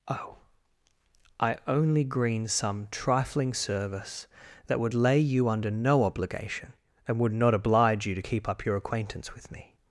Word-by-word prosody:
Oh, - - -7 1.0
I 115 0 +1
only 150 +3 +3
green 120 -4 -1
some 105 -1 -1
trifling 130 +1 0
service 100 -3 -4 0.4
that - - 0
would 115 0 -1
lay 125 +4 +4
you 130 -5 +2
under 110 -1 -1
no 130 +5 +4
obligation, 95 - -5 0.3
and 115 - -1
would 120 -2 +2
not 120 +1 +4
oblige 110 0 +4
you 100 -2 -3
to 95 - -5
keep 110 +2 -4
up - - -4
your 105 -3 0
acquaintance 105 +1 -6
with - - -19
me." - - -18
115 Hz, 160 wpm, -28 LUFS, 105-125 Hz, 1.0 s, lay